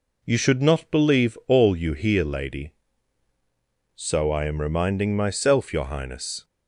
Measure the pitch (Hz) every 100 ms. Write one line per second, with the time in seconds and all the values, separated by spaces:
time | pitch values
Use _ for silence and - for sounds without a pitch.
0 | _ _ - 117 - 131 147 160 _ 156
1 | 151 135 120 - - 131 110 87 82 71
2 | 107 101 76 69 69 67 76 _ _ _
3 | _ _ _ _ _ _ _ _ _ -
4 | - 80 76 76 76 76 76 82 92 95
5 | 104 104 104 - 131 139 - 80 65 71
6 | 65 64 - - _ _